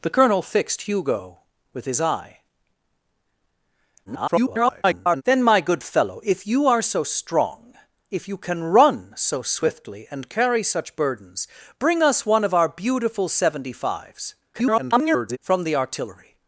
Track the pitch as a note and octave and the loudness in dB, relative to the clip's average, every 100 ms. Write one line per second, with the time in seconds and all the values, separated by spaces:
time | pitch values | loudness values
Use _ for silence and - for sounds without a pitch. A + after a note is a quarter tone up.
0 | B3 - B3+ G3 - G#3 - - - G3+ | 0 4 4 2 0 -2 0 -6 -4 -4
1 | C#3 A#2+ F#2 F2 _ _ _ C3 C3 B2+ | -2 -4 -6 -20 _ _ _ -10 -6 -2
2 | D#3+ A#2 E2 - _ _ _ _ _ _ | -2 -2 -8 -20 _ _ _ _ _ _
3 | _ _ _ _ _ _ _ _ _ _ | _ _ _ _ _ _ _ _ _ _
4 | - - C3+ E3+ B3+ E4 F4 - G3 B2 | -16 -8 -2 0 0 2 0 2 0 0
5 | F3 D3 - C4 A#3+ G#3 D3+ E3+ - D#3 | 0 0 2 2 4 4 2 -2 0 0
6 | G#2 F#2 A3+ F#3 G#3 B3+ C#4+ A#3 - F#3 | 0 -4 -4 -2 0 2 2 2 0 -4
7 | D3+ - - E3 G2+ C#2 - - _ _ | -4 -8 0 0 0 -4 -20 -20 _ _
8 | _ F#3+ - G3 - E3+ E3 G3+ D4 B2 | _ -8 -8 -10 -6 -4 4 6 6 4
9 | F#2+ - - C#3 A#2+ - D#3 - - G2+ | -10 -8 -4 -4 -6 -2 -2 -2 -14 -16
10 | - C#3 B2 G#3+ B3 A#3 G3 F3 - - | -12 -12 -8 -2 0 0 -2 -6 -6 -2
11 | C#3+ A#2 F#2 F#2+ - - - _ D4+ E4+ | -2 -2 -10 -12 -14 -16 -20 _ 0 4
12 | D4+ C4 G#3+ A3 G3+ F3 E3 - G#3+ C4 | 2 2 2 2 4 2 2 -2 -2 0
13 | A3+ - F3+ - E3+ D3 B2+ A#2 B2+ E2 | -2 -2 -4 0 0 0 -10 -6 -4 -4
14 | - - - _ _ - A#3+ A3 C3 A#3+ | -10 -16 -16 _ _ -4 0 0 2 2
15 | D#4 D4+ G#2+ B2+ - F#3 E3 C#3+ C3 - | 2 0 -2 -8 -2 0 0 -2 -2 -6
16 | A#2 F2+ _ _ | -8 -10 _ _